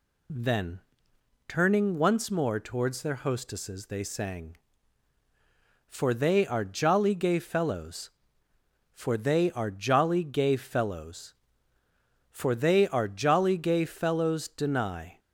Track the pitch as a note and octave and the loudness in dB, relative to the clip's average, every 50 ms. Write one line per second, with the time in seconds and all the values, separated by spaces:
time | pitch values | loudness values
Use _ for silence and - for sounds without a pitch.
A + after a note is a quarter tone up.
0 | _ _ _ _ _ - D#3+ B2 A#2 B2+ A#2+ G#2+ F#2 E2+ F2 F#2 _ _ _ _ | _ _ _ _ _ -10 -8 -4 -2 0 0 0 0 -4 -8 -12 _ _ _ _
1 | _ _ _ _ _ _ _ _ _ - - E3 F3 F#3+ G#3 G#3 G#3 G3+ F3+ D3 | _ _ _ _ _ _ _ _ _ -8 -2 2 2 4 4 4 2 0 0 2
2 | D3+ F#3 A3+ A3 - - G3+ F3 C#3+ A#2+ G#2+ G#2+ - - - B2 B2 C3 C3 B2+ | 2 2 2 2 -2 -2 -2 0 0 0 0 -2 -4 -4 -2 -2 -2 -2 -2 -4
3 | - D#3 C#3 B2 - D3 B2+ B2 - - G#2+ F#2+ - - F#2+ F#2+ G2 _ G#2 G2 | -6 -6 -6 -2 -2 -2 -2 -2 -4 -10 -10 -10 -10 -10 -10 -12 -10 _ -6 -6
4 | G2+ - - - G#2+ G2 F#2 F2 D#2+ D#2+ E2 _ _ _ _ _ _ _ _ _ | -6 -6 -6 -6 -6 -6 -6 -8 -12 -14 -18 _ _ _ _ _ _ _ _ _
5 | _ _ _ _ _ _ _ _ _ _ _ _ _ _ _ _ _ _ - - | _ _ _ _ _ _ _ _ _ _ _ _ _ _ _ _ _ _ -6 -2
6 | D3 B2+ A#2+ A#2 C#3 D#3 F#3 G3+ F#3+ - B2 A2+ G#2 F#2+ F#2 - D#3 D#3 F3+ G#3 | 0 0 0 2 2 2 4 2 2 2 0 -2 -2 -4 -4 0 2 4 4 4
7 | G#3 G3+ G#3 F3 F#3 F3+ F3 E3 - - - E3 E3+ D3+ G2+ E2+ D#2+ D#2+ E2 - | 4 2 2 2 2 2 0 0 -2 -2 -2 -2 0 0 -2 -4 -8 -12 -12 -14
8 | - - _ _ _ _ _ _ _ _ _ _ _ _ _ _ _ _ _ - | -14 -16 _ _ _ _ _ _ _ _ _ _ _ _ _ _ _ _ _ -8
9 | - C3 A#2 A2 A2 C#3 D3+ E3 F3 F3 - B2 A2+ G#2+ G2 G2 G#2 B2+ C3 C3+ | -4 -2 -2 0 0 2 2 4 2 2 0 -2 -4 -4 -4 -6 0 4 4 4
10 | D#3 E3 E3+ F3+ E3+ D3 B2 D3 C#3 C#3 C#3 C3 - - - B2+ A2+ G#2 F2+ E2 | 4 4 0 -2 -2 -2 0 0 2 2 2 0 -2 -4 -2 -2 0 0 -4 -8
11 | D#2 E2 E2+ - - - _ _ _ _ _ _ _ _ _ _ _ _ _ _ | -10 -12 -14 -16 -18 -18 _ _ _ _ _ _ _ _ _ _ _ _ _ _
12 | _ _ _ _ _ _ _ - - C3+ A#2+ A2+ B2+ D#3+ F3+ G3 G3+ - - B2 | _ _ _ _ _ _ _ -4 -2 -2 0 2 2 4 6 6 4 4 2 0
13 | A2 G2+ G2 G2 B2+ D3 D3+ F3+ F#3+ F#3+ F#3+ F3 D#3+ E3+ E3+ E3+ E3 D#3 - - | 0 0 -2 0 2 4 4 4 4 2 0 0 0 0 2 2 0 -2 -4 -2
14 | E3+ E3 E3 D#3+ E3 D#3+ D#3+ D#3 D3 - _ - D3 D3 C#3 B2+ A2 G2 F2+ E2 | -2 0 0 2 0 0 0 -2 -4 -10 _ -4 -2 0 0 0 0 -2 -4 -8
15 | D#2+ E2+ - _ _ _ | -10 -14 -18 _ _ _